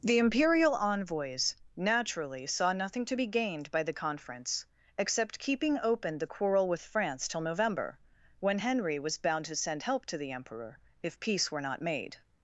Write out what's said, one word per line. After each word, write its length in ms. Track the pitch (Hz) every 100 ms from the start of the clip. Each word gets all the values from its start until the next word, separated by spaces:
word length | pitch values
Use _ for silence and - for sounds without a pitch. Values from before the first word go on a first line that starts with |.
The 140 | 220 233
imperial 560 | 233 226 320 330 320
envoys 800 | 277 208 202 180 160 139 127 - - - -
naturally 720 | 190 233 226 170 143 131 135
saw 260 | - 180
nothing 320 | 185 190 247
to 100 | 233
be 120 | 254 240
gained 440 | 233 220 160 143
by 120 | 160
the 100 | 156
conference 720 | - 156 147 - 123 123 - - _ _ -
except 400 | 202 - 220 -
keeping 400 | - 269 311 285
open 360 | 226 233 170 151
the 80 | 156
quarrel 440 | - 202 196 185
with 100 | 170
France 480 | - 214 180 131 -
till 140 | 165
November, 560 | 160 165 220 170 78 - - - - -
when 200 | 190 202
Henry 420 | 226 262 175 147
was 180 | 147 -
bound 280 | 165 160 156
to 100 | 151
send 260 | 170 156
help 260 | 233 262 -
to 100 | 160
the 160 | 143
Emperor 460 | 127 127 113 113 - - _
if 160 | 165 -
peace 280 | - 190 -
were 120 | 151
not 200 | 139 131
made. 360 | 170 143 - - _ _